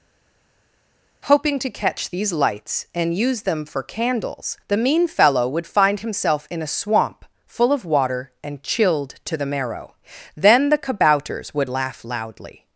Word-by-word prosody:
Hoping 285 0 +4
to 260 - -3
catch - - -3
these 185 +1 -2
lights 125 -9 -1
and 170 0 -1
use 240 +1 0
them 155 -2 -2
for 140 -3 -6
candles, 230 - -4
the 205 - +1
mean 295 +10 +2
fellow 135 - +4
would 165 +5 -3
find 200 +2 +3
himself 195 -9 -1
in 170 -2 -5
a 155 - -6
swamp, 210 +8 0 0.2
full 240 +3 +1
of 275 -10 0
water 130 -4 -1
and 145 -1 -9
chilled 160 - 0
to 160 - -4
the 145 - -3
marrow. 135 -4 -5 0.4
Then 230 - +6
the 300 0 +4
kabouters 155 - 0
would 140 -3 -1
laugh 130 -1 -4
loudly. 110 -2 -9
170 Hz, 155 wpm, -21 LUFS, 140-230 Hz, 0.4 s, Then